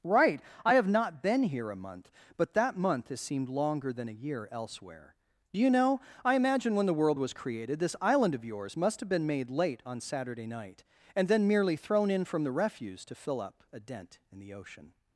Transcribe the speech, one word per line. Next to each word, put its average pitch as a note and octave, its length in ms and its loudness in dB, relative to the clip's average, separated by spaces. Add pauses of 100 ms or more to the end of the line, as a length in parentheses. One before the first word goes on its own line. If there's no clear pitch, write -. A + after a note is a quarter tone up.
"Right! G3+ 380 4 (240)
I F3 100 6
have A#3 120 6
not G3 360 0
been B3 220 2
here B2 260 -2
a G2+ 60 -6
month; F#2 340 -12 (280)
but E3+ 160 0
that A#3 240 2
month F3 320 0
has B2 100 -8
seemed C3+ 300 -4
longer C#3+ 420 -2
than A#2+ 160 -6
a G#2+ 140 -12
year B2+ 280 -6
elsewhere. F#2 640 -12 (380)
Do F#3 80 -2
you C4 100 6
know, B3+ 300 4 (240)
I B3+ 120 4
imagine B3+ 380 2
when G3+ 120 2
the F3+ 80 2
world D3+ 240 2
was C3 160 -2
created, A#2+ 480 -6
this F3 200 -2
island G#3+ 320 4
of A#2 120 -6
yours G2+ 320 -8
must F#3 240 0
have G#3 80 -8
been E3+ 180 0
made C3+ 240 -2
late C#3+ 340 -2
on B2 140 -8
Saturday A#2+ 480 -6
night, A2+ 380 -12 (320)
and F#3+ 100 4
then G#3 220 6
merely G3+ 260 4
thrown G#3 380 2
in F#3+ 140 0
from D#3+ 180 -2
the C#3 80 0
refuse B2+ 560 -4
to A#2+ 80 -12
fill C3 260 -4
up G2 220 -12 (100)
a B2+ 60 -14
dent G#2 400 -14 (120)
in F#2+ 80 -18
the G2 140 -14
ocean." F2+ 400 -16 (220)